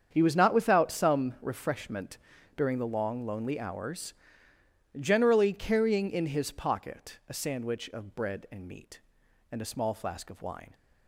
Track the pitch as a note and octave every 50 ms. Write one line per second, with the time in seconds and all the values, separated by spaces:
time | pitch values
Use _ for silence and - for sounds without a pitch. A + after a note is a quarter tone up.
0 | _ _ _ D#3+ E3 E3 C#3+ F3 F3+ A3 G#3 A3+ - - G3 F3 D3+ - - -
1 | F#3 D#3+ D3 C#3 C3 B2+ B2 - - C3 B2 - - D#3+ C#3 - - - A2 G2+
2 | F#2+ - - - _ - - - - _ _ - D3 C3 C3 B2+ B2 A#2 A2+ A2
3 | G#2+ G#2+ A#2 B2 A#2+ A2 G#2 A2 A2+ B2 D3 C3+ A2+ F#2+ F#2 G2 F#2+ B2 E3+ -
4 | - - - _ _ - - _ _ _ _ _ _ _ _ _ _ _ - C#3
5 | C3+ D#3 G3+ A3 A#3+ A#3+ A#3 G#3+ G#3 G3+ F#3+ - - - A3 A3 A3+ A3+ G#3+ G3
6 | G3 G3 - F3+ E3 D3+ C#3 D3+ C#3 - - - - D#3 A#2 G2 - - - -
7 | _ - - - _ - - - - D#3 C3+ B2+ A#2 A#2 A#2 A2+ - - - A2+
8 | G2+ G2+ - - A2+ G2+ G2 F#2 - - - G2 F2+ F2+ - - - _ - -
9 | _ _ _ _ _ _ _ _ _ _ - A#2 A2 - - B2+ A#2 A2 A2 -
10 | - F#2+ E2+ E2+ - - F2 - - F2+ E2+ E2+ - - - _ _ _ _ _
11 | _